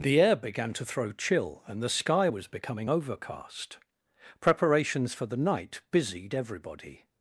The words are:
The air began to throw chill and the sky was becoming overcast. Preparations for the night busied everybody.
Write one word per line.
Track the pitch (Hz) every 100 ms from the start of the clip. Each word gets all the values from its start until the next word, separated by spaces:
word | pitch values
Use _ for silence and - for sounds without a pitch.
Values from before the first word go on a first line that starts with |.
The | 135 143
air | 196
began | 170 113 104 117
to | -
throw | 123 - 110
chill | 101 - 180 87 71 -
and | 104
the | 117
sky | - - 170 185
was | 104 98
becoming | - - 110 110
overcast. | 165 139 101 - - - - - - _ _ _ _ - -
Preparations | 170 160 170 151 143 143 123
for | -
the | 117
night | 123 170 139 87 - _
busied | 175 107 90 98
everybody. | 131 117 92 82 76 73 67 _ _